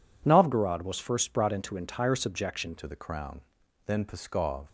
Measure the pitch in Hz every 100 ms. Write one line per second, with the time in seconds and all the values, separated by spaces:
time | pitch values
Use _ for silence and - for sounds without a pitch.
0 | - - 143 165 170 120 98 85 92 -
1 | - 120 - - 104 98 - 95 87 -
2 | 123 127 107 90 95 - 82 80 73 76
3 | - 78 71 73 - _ _ _ - 104
4 | 101 95 - 95 78 69 69